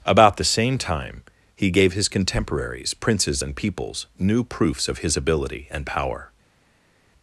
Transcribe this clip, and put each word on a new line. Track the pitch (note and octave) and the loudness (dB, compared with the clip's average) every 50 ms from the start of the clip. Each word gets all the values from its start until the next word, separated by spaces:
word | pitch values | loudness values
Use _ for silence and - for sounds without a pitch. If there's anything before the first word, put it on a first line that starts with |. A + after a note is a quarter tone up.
| _ | _
About | - F#2+ G#2+ A2+ G#2 F#2+ | 4 6 8 8 8 6
the | - F#2+ | 2 -2
same | - - - A2+ B2+ C3+ - | 0 0 2 2 0 0 -2
time | - - E2 C#2+ B1 G#1 G#1 A#1+ - - _ _ _ _ _ | -2 -4 -4 -6 -6 -10 -14 -18 -20 -20 _ _ _ _ _
he | - G#2 F#2+ | 0 0 4
gave | F2 G2 F#2+ F#2 F2+ | 6 6 6 6 4
his | G2+ G2 - | 2 -2 0
contemporaries, | - G#2+ F#2+ - - - - - - C#2 B1 A#1+ B1 B1+ - - - | 0 0 -2 0 -2 -2 -2 -2 -4 -4 -4 -6 -10 -8 -8 -8 -8
princes | _ - - A2+ F#2 - - C#2 C#2 | _ -2 0 0 0 0 -2 -2 -4
and | C2 C#2 C2+ | -4 -6 -6
peoples, | - - G#2 F#2 - A#1 G1+ - - - _ _ - | -4 -4 -4 -4 -4 -8 -8 -8 -10 -12 _ _ -2
new | F2+ G2 A2 B2 A#2+ | 0 2 2 2 0
proofs | - - - F2 E2 C#2 - - - | -4 -2 0 0 0 0 -2 -4 -6
of | B1+ - | -6 -4
his | - F2 D#2 - | -4 -2 -2 0
ability | C2+ D2+ D#2+ D2 C2+ - - - - - | 0 0 0 0 -2 -6 -8 -12 -12 -10
and | - D2+ C#2+ | -10 -10 -8
power. | - - D#2 C#2 C2 A1+ - - - _ _ _ _ _ _ _ _ _ _ _ _ _ _ _ _ _ _ | -6 -4 -4 -4 -4 -6 -8 -12 -18 _ _ _ _ _ _ _ _ _ _ _ _ _ _ _ _ _ _